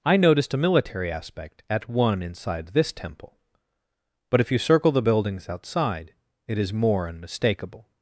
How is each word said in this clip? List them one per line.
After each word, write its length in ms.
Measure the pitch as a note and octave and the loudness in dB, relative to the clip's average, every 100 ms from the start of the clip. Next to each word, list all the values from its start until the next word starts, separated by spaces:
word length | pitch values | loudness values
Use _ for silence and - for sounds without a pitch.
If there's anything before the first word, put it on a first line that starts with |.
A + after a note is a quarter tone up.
I 140 | D3+ F#3+ | 4 4
noticed 360 | F3 D3 - | 6 4 2
a 20 | C3+ | 0
military 540 | E3+ E3+ - G2 F2 | 2 2 0 -6 -4
aspect 520 | D#2+ - - D#2 _ _ | -6 -10 -14 -16 _ _
at 200 | A2 - | -4 -2
one 340 | A#2+ A#2 G2 | 2 2 2
inside 460 | F2 F2 - E2 E2 | -4 -8 -6 -6 -2
this 220 | A#2 D#3+ | 0 0
temple; 460 | - E2+ D#2+ - _ _ _ _ _ _ _ _ _ _ | -4 -12 -12 -20 _ _ _ _ _ _ _ _ _ _
but 100 | B2 | 0
if 100 | A#2 | 2
you 80 | B2+ | -2
circle 340 | - D#3+ E3 | 4 4 4
the 100 | C3+ | 2
buildings 480 | A2+ A2 G2+ F#2+ - | 2 2 0 -6 -10
outside 640 | F2+ - E3+ C#3 E2 D#2+ _ _ _ - | -12 -6 -2 -2 -4 -10 _ _ _ -6
it 100 | G#2+ | -2
is 160 | F#2+ | -2
more 360 | G#2+ A2+ G2 E2+ | 0 2 2 -2
unmistakable. 800 | E2 E2+ - A#2 G2 - - _ _ | -8 -14 -2 -2 -2 -8 -14 _ _